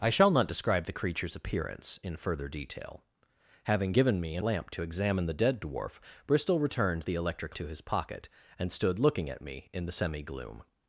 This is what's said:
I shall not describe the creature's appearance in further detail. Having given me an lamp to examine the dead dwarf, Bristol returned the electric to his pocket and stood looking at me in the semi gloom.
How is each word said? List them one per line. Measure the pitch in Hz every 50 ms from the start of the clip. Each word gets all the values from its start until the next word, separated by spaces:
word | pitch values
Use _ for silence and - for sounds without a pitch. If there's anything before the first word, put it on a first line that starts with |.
| 101
I | 113
shall | 117 - 196 202
not | 175 135 107
describe | - - - - 113 98 90 82
the | - -
creature's | - - 92 85 - - 85 -
appearance | - - - - 87 - - - - - - - -
in | - 95 85
further | - - 98 82 71 71
detail. | 69 71 76 69 65 - - - - - - _ _ _ _ _ _ _ _ _ _ - _ _
Having | - 107 95 98 95
given | 92 120 131 131 107 90
me | 85 80 78
an | 87
lamp | 95 113 110 85 - -
to | - -
examine | 85 82 82 90 101 104 98 95 87
the | 82 80
dead | - 110 127 135 104
dwarf, | - 76 67 58 50 - - - - - - - _
Bristol | - 139 147 - - 180
returned | 160 147 143 - 127 107 92 85 82 -
the | - 90
electric | 85 85 85 85 - - 78 -
to | - 87
his | 80 78 -
pocket | - - 107 92 - - - - - - _ - - - -
and | - 92 90
stood | - - - 95 90
looking | 95 131 - - - 82 73
at | 64 - -
me | 69 67 67 - _
in | - 92 87
the | 85
semi | - - - 82 76 76 76
gloom. | 76 69 65 60 55 55 58 - _ _ _ _